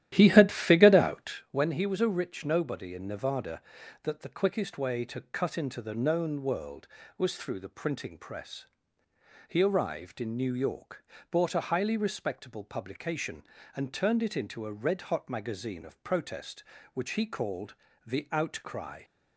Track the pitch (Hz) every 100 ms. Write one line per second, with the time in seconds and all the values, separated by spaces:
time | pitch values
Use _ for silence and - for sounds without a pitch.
0 | _ - 202 214 202 - - 170 202 190
1 | 82 - - - - 135 156 151 202 190
2 | 226 175 175 - 143 170 147 95 95 90
3 | 98 104 131 135 87 80 - - - -
4 | - 151 135 - 190 220 196 - 135 120
5 | 120 127 - - 175 - 139 123 107 110
6 | 139 165 165 143 135 101 73 73 - -
7 | - - 180 - - 101 92 - 151 135
8 | 95 82 - 87 - - - _ _ _
9 | _ _ _ - - 160 196 196 80 76
10 | 90 - 113 117 127 123 131 80 - -
11 | _ - - 170 175 175 - 175 208 220
12 | 208 - 151 - 123 110 98 120 98 95
13 | 170 165 - 78 - - - - 135 -
14 | 202 233 220 151 107 - 107 104 135 185
15 | - 165 - 120 107 95 110 87 80 -
16 | - 180 135 76 - - - - - -
17 | 127 - 220 - 110 90 110 - _ _
18 | 117 131 147 156 160 - - 110 76 76
19 | - _ _